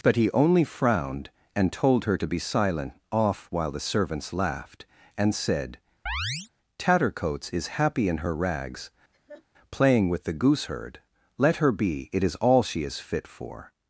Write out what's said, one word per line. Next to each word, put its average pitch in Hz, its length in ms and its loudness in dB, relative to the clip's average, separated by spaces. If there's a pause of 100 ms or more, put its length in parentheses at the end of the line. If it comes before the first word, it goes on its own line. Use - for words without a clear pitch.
But 120 120 4
he 113 160 4
only 165 320 4
frowned 73 640 -2 (260)
and 95 180 2
told 127 320 2
her 98 120 2
to 87 100 -2
be 82 120 -4
silent; 82 560 -2 (180)
off 107 380 0
while 80 220 -2
the 73 80 -6
servants 80 520 -2
laughed 87 540 -6 (320)
and 104 160 2
said, 69 440 -4 (1000)
"Tattercoats 101 760 0
is - 260 -4
happy 147 300 2
in 82 100 0
her 82 160 -2
rags, 73 560 -4 (800)
playing 123 380 4
with 87 160 -2
the 90 80 -4
gooseherd! 73 680 -2 (380)
Let 151 200 2
her 147 140 2
be, 85 420 -2
it 95 100 2
is 87 140 0
all 123 260 4
she 82 200 -4
is 69 160 -8
fit - 280 -6
for." 57 460 -16 (160)